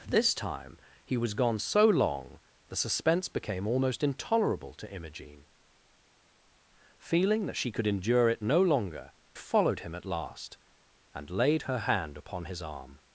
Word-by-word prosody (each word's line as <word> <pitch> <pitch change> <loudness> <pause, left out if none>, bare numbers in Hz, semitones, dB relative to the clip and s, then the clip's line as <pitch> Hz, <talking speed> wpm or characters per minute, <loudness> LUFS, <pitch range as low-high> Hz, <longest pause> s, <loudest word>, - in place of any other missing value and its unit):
This - - +4
time - - -7 0.3
he 130 - -1
was 120 -3 -1
gone 115 -1 +1
so 210 - +5
long, 215 - +1 0.3
the - - -10
suspense 170 +3 +1
became 100 -1 -4
almost 130 +3 0
intolerable 210 - 0
to 110 - -12
Imogene. 75 -5 -13 1.5
Feeling 195 +4 +1
that - - -6
she 125 - -1
could 110 0 -3
endure 115 +4 +3
it 115 -1 -1
no 150 - +4
longer, 125 - 0 0.2
followed - - +1
him - - -10
at - - -10
last, - - -7 0.6
and 75 +1 -11
laid 130 - +2
her 130 -2 -2
hand 80 -8 -1
upon 90 +3 -9
his 90 0 -8
arm. 70 -4 -11
115 Hz, 150 wpm, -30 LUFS, 90-140 Hz, 1.5 s, so